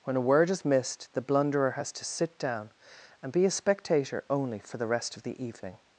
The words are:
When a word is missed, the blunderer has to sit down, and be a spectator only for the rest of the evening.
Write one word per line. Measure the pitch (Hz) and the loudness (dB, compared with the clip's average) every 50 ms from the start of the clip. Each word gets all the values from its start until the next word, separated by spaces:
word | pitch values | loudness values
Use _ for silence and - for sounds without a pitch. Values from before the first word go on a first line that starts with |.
| _ | _
When | - 131 | -2 -2
a | 131 | 0
word | 123 127 139 151 170 170 | 4 6 6 6 6 4
is | 165 - - | 2 -2 2
missed, | 147 139 131 123 - - _ - - _ | 2 2 4 2 0 -10 _ -14 -6 _
the | 131 | -6
blunderer | 120 - 139 139 147 147 143 143 135 131 | -2 2 2 2 2 2 2 2 0 0
has | - 143 143 - | 0 -4 -8 -8
to | - - - | -10 -10 -10
sit | - - - 170 160 - _ | -10 -4 -4 -4 -4 -4 _
down, | - 135 120 107 107 110 _ _ - - - - - - - _ | -6 -4 -4 -6 -8 -12 _ _ -20 -20 -20 -20 -20 -20 -20 _
and | - 135 | -12 -2
be | 127 175 185 | 0 2 2
a | 190 | 2
spectator | - - _ 196 202 196 - - 170 147 135 - 123 110 - - | 0 0 _ 0 0 0 0 2 2 2 2 0 -6 -8 -2 -2
only | 139 143 135 123 113 101 | -2 0 0 -2 -4 -6
for | - - - | -8 -10 -6
the | 117 120 | -6 -2
rest | 110 117 117 - - - | 0 0 -2 -2 -6 -12
of | - - | -10 -10
the | 123 - - 131 | -10 -8 -8 -8
evening. | 117 107 - - 95 90 - _ _ _ | -10 -10 -10 -12 -14 -14 -14 _ _ _